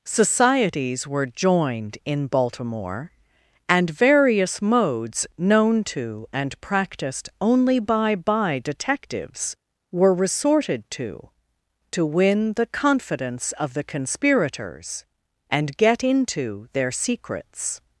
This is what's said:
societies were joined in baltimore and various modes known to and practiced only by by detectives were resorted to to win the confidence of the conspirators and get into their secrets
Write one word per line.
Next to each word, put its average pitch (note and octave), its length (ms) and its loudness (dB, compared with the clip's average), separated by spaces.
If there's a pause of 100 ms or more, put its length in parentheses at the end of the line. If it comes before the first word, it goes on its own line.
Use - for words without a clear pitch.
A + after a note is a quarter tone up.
societies G3+ 1000 0
were C#3 220 -2
joined B2+ 760 0
in D3 200 -2
baltimore A#2+ 840 -2 (580)
and F3+ 200 2
various A#3+ 680 4
modes E3+ 680 0 (100)
known G#3+ 460 4
to A2+ 500 -8
and C#3 260 -4
practiced - 720 -4 (100)
only B3+ 380 4
by A3 380 0
by F#3+ 440 0
detectives - 960 -6 (360)
were F#3 220 6
resorted F#3 760 0
to G#2+ 400 -8 (640)
to E3+ 140 0
win G3 480 2
the A#3 120 0
confidence C#3+ 920 -2
of C3 160 -4
the D3 80 -2
conspirators C3+ 1200 -2 (460)
and C#3+ 260 -2
get A3+ 260 4
into D3 680 -2
their C3 180 0
secrets - 880 -6 (200)